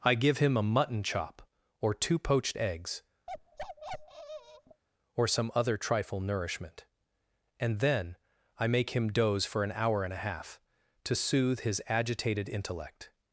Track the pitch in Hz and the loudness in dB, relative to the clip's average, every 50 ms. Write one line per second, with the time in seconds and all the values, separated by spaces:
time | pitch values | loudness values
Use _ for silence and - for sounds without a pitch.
0 | - 127 127 117 127 147 139 - 147 139 131 113 104 104 110 131 147 - 120 107 | 6 4 4 6 4 4 6 6 4 4 6 4 4 4 4 4 2 2 -2 -4
1 | 98 - - 98 80 - - - - _ _ _ _ _ _ _ - 107 104 - | -2 -2 -2 -2 -4 -4 -10 -20 -20 _ _ _ _ _ _ _ 0 0 0 0
2 | - - 170 160 - - 139 135 - - - - 113 98 85 82 87 - - - | 2 2 2 2 4 2 2 2 2 -2 -2 -2 -2 -2 -2 -6 -8 -10 -10 -12
3 | _ _ _ _ _ - 740 - - _ _ - - 932 - 605 605 - 740 - | _ _ _ _ _ -12 -12 -12 -14 _ _ -14 -12 -12 -12 -14 -10 -10 -10 -10
4 | - - 554 605 640 571 622 587 480 480 - 523 _ - - _ _ _ _ _ | -12 -18 -18 -18 -14 -14 -14 -14 -14 -18 -20 -20 _ -20 -20 _ _ _ _ _
5 | _ _ _ - 120 110 - - 117 113 - 120 120 120 110 101 - - 120 110 | _ _ _ 0 0 2 2 0 -2 0 0 0 2 2 0 -2 0 0 0 0
6 | 101 - 101 98 95 98 101 95 87 87 - - 87 80 _ - - _ _ _ | 0 -2 -4 -4 -2 -2 0 -2 -2 -4 -6 -8 -10 -14 _ -20 -20 _ _ _
7 | _ _ _ _ _ _ _ _ _ _ _ _ 120 117 110 101 127 143 143 110 | _ _ _ _ _ _ _ _ _ _ _ _ -2 -2 0 2 2 2 2 0
8 | 90 85 87 _ _ _ _ _ _ _ _ - 117 117 120 123 123 - - 123 | -2 -6 -10 _ _ _ _ _ _ _ _ -2 0 2 2 2 2 2 0 0
9 | 113 107 104 120 113 110 101 101 - - - 107 101 101 - 107 113 117 110 101 | 0 2 2 2 4 4 2 0 -2 -2 0 -2 -2 0 -2 0 0 2 2 0
10 | 95 92 92 90 95 110 87 78 - - - - _ _ _ _ _ _ _ _ | -2 -4 -6 -4 -4 -4 -6 -6 -10 -14 -18 -20 _ _ _ _ _ _ _ _
11 | _ - 123 - - - - 139 127 127 131 - - 113 101 - - - 113 113 | _ -2 -2 -2 0 2 2 4 4 2 0 0 0 -2 -2 -2 -2 0 0 0
12 | 117 113 120 - - 117 107 104 98 147 - 104 98 - 92 82 73 - _ _ | 0 0 -4 -2 0 0 0 0 -2 -4 -4 -6 -4 -6 -6 -8 -8 -12 _ _
13 | - - _ _ _ _ | -20 -20 _ _ _ _